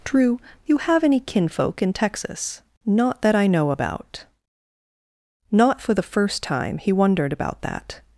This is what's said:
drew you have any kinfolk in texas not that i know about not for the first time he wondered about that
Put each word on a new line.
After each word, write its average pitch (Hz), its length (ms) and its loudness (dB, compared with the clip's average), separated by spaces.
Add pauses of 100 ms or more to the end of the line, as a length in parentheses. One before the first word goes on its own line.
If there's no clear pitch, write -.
drew 254 360 2 (260)
you 294 120 2
have 330 260 2
any 277 160 4
kinfolk - 640 -2
in 190 120 0
texas - 680 -6 (240)
not 233 360 0
that 214 140 4
i 202 120 2
know 160 240 2
about - 560 -6 (1300)
not 214 300 4
for - 120 -2
the 190 100 0
first - 400 -4
time - 340 -4
he 190 160 -2
wondered 190 400 2
about - 300 -6
that - 380 -10 (160)